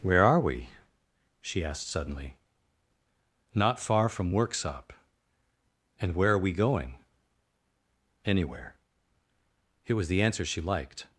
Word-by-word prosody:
"Where 95 0 +6
are 160 +11 +8
we?" 60 - -2 0.7
she - - -4
asked - - -6
suddenly. 70 -1 -7 1.2
"Not - - +3
far 110 +1 +3
from 95 -5 -3
Worksop." 110 +5 -2 1.1
"And 85 - -3
where 100 +4 +5
are 100 - +4
we 95 -1 0
going?" 60 -6 0 1.3
"Anywhere." 95 -6 -2 1.1
It 120 - 0
was 105 -7 -1
the 90 +2 +2
answer 110 +1 +2
she - - -3
liked. 85 -7 -5
95 Hz, 120 wpm, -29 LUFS, 85-105 Hz, 1.3 s, are